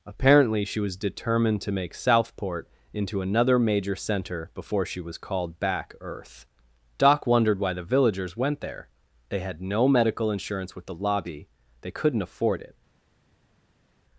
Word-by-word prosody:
Apparently, 110 -1 +5
she 105 - -4
was 100 -3 -3
determined 110 +1 0
to 100 - -4
make 95 -3 -4
Southport 115 -7 +1 0.3
into 100 -1 -3
another 120 +7 +3
major 100 -4 +1
center 90 -4 -4
before 100 -3 -3
she - - -6
was 85 -2 -8
called 90 -4 -5
back - - -3
Earth. 60 0 -12 0.5
Doc 145 +1 +6
wondered 115 -4 +4
why 95 -2 0
the 90 0 -7
villagers 95 -5 +1
went 140 +4 -1
there. - - -9 0.4
They 100 - -2
had 90 -2 -7
no 105 +7 +2
medical 115 -4 +3
insurance 95 -1 -5
with 90 - -14
the 95 - -8
Lobby; 90 -4 -3 0.3
they - - -8
couldn't - - 0
afford - - -2
it. - - -19
100 Hz, 150 wpm, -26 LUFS, 95-115 Hz, 0.5 s, Doc